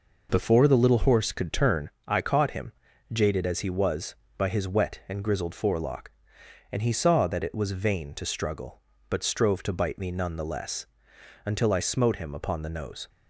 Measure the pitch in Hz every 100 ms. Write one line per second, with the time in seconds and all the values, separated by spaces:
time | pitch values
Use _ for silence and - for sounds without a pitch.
0 | _ _ - 95 - 117 143 127 123 120
1 | - 117 - - 85 - 135 82 73 _
2 | - 104 - 143 147 - 113 _ _ _
3 | _ 113 104 95 90 87 95 92 95 80
4 | - - _ - 95 104 95 101 98 -
5 | - 98 104 98 87 - 104 85 76 64
6 | - _ _ - - - _ 101 117 117
7 | 170 165 90 87 85 104 101 95 104 95
8 | 71 - 87 - 78 76 64 - _ _
9 | _ 95 - - 110 95 - 90 85 -
10 | 92 90 90 80 78 76 - - - _
11 | _ - - - - 104 110 92 - -
12 | 120 - 78 73 - 82 78 80 69 -
13 | - _